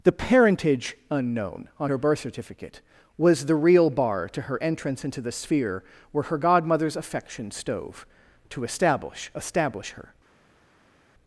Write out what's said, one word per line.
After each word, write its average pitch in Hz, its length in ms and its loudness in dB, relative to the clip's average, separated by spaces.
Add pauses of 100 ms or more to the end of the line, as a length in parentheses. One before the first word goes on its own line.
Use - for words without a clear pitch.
The 185 80 6
"parentage 180 840 2 (140)
unknown" 120 580 -4 (100)
on 143 120 -2
her 139 100 0
birth 147 220 2
certificate - 640 -12 (360)
was 156 280 4
the 156 100 4
real 165 360 6
bar 113 380 0
to - 140 -8
her 131 180 -6
entrance 156 440 -4
into 139 160 -8
the 120 100 -6
sphere 113 540 -2 (260)
where 147 140 -2
her 160 120 -4
godmother's 160 600 2
affection 123 560 -10
stove - 520 -8 (440)
to 123 160 -8
establish - 720 -2
establish 131 540 -4
her. - 240 -20 (1120)